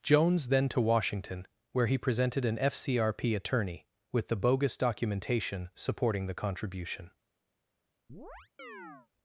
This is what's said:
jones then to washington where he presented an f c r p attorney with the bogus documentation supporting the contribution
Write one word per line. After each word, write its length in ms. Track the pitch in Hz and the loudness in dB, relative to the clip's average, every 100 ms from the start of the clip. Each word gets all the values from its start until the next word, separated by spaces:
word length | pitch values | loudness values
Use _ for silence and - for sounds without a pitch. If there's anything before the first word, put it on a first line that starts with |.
jones 440 | - 147 170 180 127 | 6 6 6 2 2
then 200 | 135 135 | 2 2
to 120 | - | 2
washington 640 | 113 113 - 104 - 92 - _ _ | 4 4 2 -4 -6 -10 -10 _ _
where 140 | 127 113 | 0 2
he 100 | 131 | 2
presented 460 | - 117 127 135 | 2 2 2 2
an 160 | 120 113 | 0 0
f 160 | 135 | 0
c 240 | - - 120 | 0 0 2
r 140 | 110 | 2
p 200 | - 120 | 0 0
attorney 500 | 104 - 123 98 85 _ _ _ | 0 0 0 0 -6 _ _ _
with 160 | 123 - | -2 0
the 80 | |
bogus 400 | 107 120 135 135 | 0 2 2 0
documentation 960 | - 127 110 110 98 - 120 - 95 90 | 0 0 0 -2 -2 -2 -2 -2 -6 -8
supporting 520 | - - 107 120 101 | -4 -4 0 0 0
the 80 | 95 | -4
contribution 800 | 90 104 92 101 92 85 - 87 _ _ _ _ _ _ _ _ _ _ 156 330 762 - - 494 415 349 339 _ _ | -2 -4 -2 -6 -6 -8 -10 -12 _ _ _ _ _ _ _ _ _ _ -16 -14 -18 -20 -20 -18 -14 -16 -18 _ _